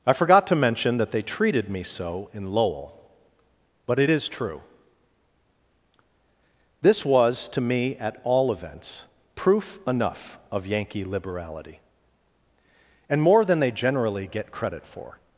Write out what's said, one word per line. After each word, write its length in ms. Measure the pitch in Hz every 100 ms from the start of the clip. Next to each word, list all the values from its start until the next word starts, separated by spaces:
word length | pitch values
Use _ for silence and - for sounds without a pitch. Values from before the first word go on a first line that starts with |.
I 80 | -
forgot 340 | 135 165 190 190
to 80 |
mention 420 | 165 127 113 123 120
that 140 | 107
they 100 | 113
treated 480 | - - 220 131 104
me 140 | 95
so 460 | 90 - 87 90 101
in 180 | 107 95
Lowell 460 | 104 107 73 69 - _ _ _ _ _ _ _ _ -
but 120 | 120
it 120 | 143
is 200 | 151 -
true. 320 | - 110 73 - _ _ _ _ _ _ _ _ _ _ _ _ _ _ _ _ _ _ _ _ _
This 200 | 185 220
was, 460 | 143 131 117 123 -
to 120 | -
me, 340 | 120 123 127
at 220 | 131 110 -
all 280 | 123 127 131
events, 540 | 92 82 76 - - - _ _
proof 440 | - 185 208 - - -
enough 500 | 127 101 - - - _
of 160 | 101 92
Yankee 380 | 107 101 104
liberality; 760 | 95 98 90 90 82 78 73 78 _ _ _ _ _ _ _ _ _ _ _ _ _
and 100 | 147
more 240 | 160 220
than 160 | 196 165
they 100 | 131
generally 560 | 110 123 139 113 101 95
get 240 | 107 -
credit 340 | - 110 82
for. 340 | - - 60 - _